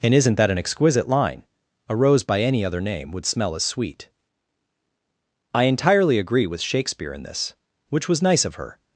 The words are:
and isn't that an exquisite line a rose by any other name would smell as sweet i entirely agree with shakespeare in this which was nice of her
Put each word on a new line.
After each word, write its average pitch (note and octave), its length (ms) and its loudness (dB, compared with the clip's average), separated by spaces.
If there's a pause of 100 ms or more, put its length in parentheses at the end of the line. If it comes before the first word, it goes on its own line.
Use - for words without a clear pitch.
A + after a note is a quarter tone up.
and A#2 120 4
isn't B2+ 200 4
that G#2+ 140 4
an F#2+ 80 0
exquisite B2 500 0
line A#2 360 -2 (440)
a A2 80 -4
rose C3+ 280 4
by G2+ 180 0
any A#2+ 240 0
other F2+ 160 -4
name E2+ 300 -6
would F2+ 140 -10
smell G2 300 -2
as D#2+ 100 -6
sweet - 440 -6 (1500)
i B2 100 4
entirely D3 540 4
agree G#2 280 2
with E2+ 160 -6
shakespeare B2+ 500 -4
in C#2 120 -12
this - 340 -10 (340)
which D3 180 -4
was D#3+ 140 0
nice F3+ 240 2
of F2+ 120 -8
her B1+ 220 -12 (160)